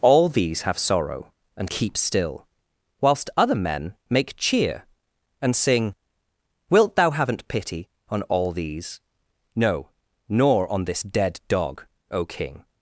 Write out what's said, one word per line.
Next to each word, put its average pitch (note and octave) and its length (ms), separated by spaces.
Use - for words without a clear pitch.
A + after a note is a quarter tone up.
All D3+ 280
these F2 340
have F#2 140
sorrow, D2 540
and F#2 160
keep - 300
still, E2 500
Whilst C#3 360
other A#3 180
men E2 400
make C3 260
cheer, A#2+ 500
and B2+ 140
sing, A2+ 400
Wilt G#3 260
thou E3+ 160
haven't C3+ 360
pity F#2 420
on G#2 140
all F2+ 280
these? E2 480
No, G2+ 360
nor A2+ 440
on F#2+ 120
this F2 180
dead G2 460
dog, E2+ 360
O F2 160
King! D#2 380